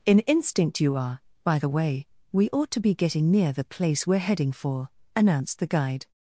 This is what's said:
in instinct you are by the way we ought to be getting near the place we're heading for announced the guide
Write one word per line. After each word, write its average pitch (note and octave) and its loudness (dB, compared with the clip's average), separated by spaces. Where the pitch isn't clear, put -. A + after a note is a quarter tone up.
in G#3 6
instinct A3+ 0
you C#3+ 2
are B2+ -6
by D#3 0
the C#3+ -2
way C#3+ -2
we G3+ 2
ought D4 -2
to - -4
be G3+ 0
getting D#3+ 0
near F3+ 2
the C3+ -4
place D#3 -2
we're F#3 0
heading D#3+ 0
for C3 -6
announced F3+ 0
the E3 -4
guide C3 -2